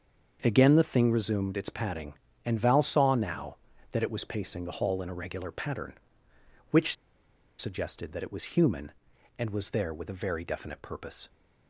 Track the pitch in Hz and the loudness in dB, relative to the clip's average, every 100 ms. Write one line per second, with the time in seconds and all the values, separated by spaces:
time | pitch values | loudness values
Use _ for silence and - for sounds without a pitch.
0 | _ _ _ _ 120 104 131 151 160 127 | _ _ _ _ 4 8 8 8 4 4
1 | 120 117 104 104 98 98 - - 110 87 | 4 2 0 0 0 -2 -6 -4 -6 -6
2 | 73 - _ _ 120 113 120 135 151 156 | -10 -14 _ _ -4 2 4 4 4 4
3 | 139 131 98 80 73 - _ - - 117 | 4 2 -2 -6 -10 -16 _ -20 -6 -4
4 | 110 113 - 110 95 90 87 - 104 95 | -2 -4 -4 -4 -2 -4 -6 -4 -2 -2
5 | 90 90 90 92 90 - 147 135 71 - | -4 -8 -8 -8 -8 -8 -6 -6 -8 -14
6 | _ _ _ _ - _ _ 160 - - | _ _ _ _ -20 _ _ 2 2 -4
7 | _ _ _ _ _ - - 90 82 - | _ _ _ _ _ -6 -4 -4 -6 -6
8 | 82 85 - 98 - - 156 76 71 _ | -8 -8 -6 -4 0 4 2 2 -8 _
9 | _ _ _ - 113 101 - 113 87 80 | _ _ _ -6 -4 -2 -2 -2 -4 -6
10 | 85 95 101 82 85 76 78 73 - 82 | -8 -6 -4 -4 -4 -6 -6 -12 -10 -10
11 | - - - _ _ _ | -8 -8 -8 _ _ _